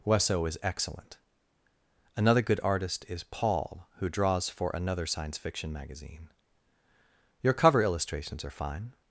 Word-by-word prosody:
Wesso 100 -5 +4
is 80 -1 -5
excellent. - - -4 1.0
Another 115 +3 +6
good 110 -2 +1
artist 95 -2 -1
is 85 -1 -8
Paul, 95 -1 -3
who 95 - -3
draws 95 0 +1
for 90 - -4
another 90 0 -3
Science 75 -1 -3
Fiction 80 - -7
magazine. 75 +2 -13 1.1
Your 130 +1 +4
cover 165 0 +7
illustrations 85 -7 -2
are - - -8
fine. 80 - -8
90 Hz, 130 wpm, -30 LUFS, 80-105 Hz, 1.1 s, cover